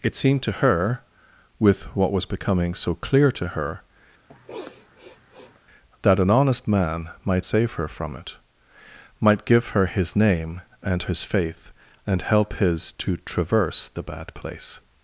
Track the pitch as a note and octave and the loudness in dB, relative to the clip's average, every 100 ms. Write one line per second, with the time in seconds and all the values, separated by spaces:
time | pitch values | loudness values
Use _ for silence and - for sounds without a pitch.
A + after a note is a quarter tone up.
0 | A#2 - C3+ C3+ - - C3+ F2 G2 B2 | -2 0 2 2 -2 0 2 4 0 -2
1 | _ _ _ _ _ _ G#2 F#2+ - G2 | _ _ _ _ _ _ 4 4 -2 -2
2 | F#2+ F#2+ - - - F#2 F2 F2 - E2 | 0 0 -4 -6 0 0 0 -2 -4 -4
3 | - C3+ C#3+ - F2 D#2+ D2 F2 _ _ | 2 4 4 2 -6 -4 -6 -8 _ _
4 | _ _ _ - - - - - _ _ | _ _ _ -20 -16 -14 -16 -20 _ _
5 | - - _ - - _ _ - _ _ | -20 -20 _ -20 -20 _ _ -20 _ _
6 | G#2+ F#2+ F#2 A#2 C#3 B2 - G#2 E2 E2 | 2 4 4 4 2 0 0 0 0 -4
7 | E2 - - F2+ - G#2+ A#2 - D#2 - | -10 -8 -2 0 2 0 0 -4 -8 -6
8 | D#2 C2 - - _ _ _ - - - | -8 -8 -14 -18 _ _ _ -20 -20 -20
9 | - _ G#2+ G#2 - A#2 - G#2 F#2 G2+ | -20 _ 2 2 4 4 4 0 0 0
10 | F2 G2+ G#2+ E2+ D#2+ F2+ - _ G2 F2+ | 0 2 2 2 -2 -10 -16 _ -2 -2
11 | - E2+ - G2+ E2 - - - _ _ | -2 -4 -2 -2 -2 -6 -20 -20 _ _
12 | - F#2 - G#2+ G#2 - F#2 E2 - - | -2 -2 2 2 2 0 0 2 -4 -6
13 | - F2 - - E2+ A2 E2 - - - | -4 -4 -4 -4 0 0 0 -2 -4 -6
14 | - D#2+ E2 - D#2 - - - _ _ | -8 -10 -12 -12 -12 -10 -12 -12 _ _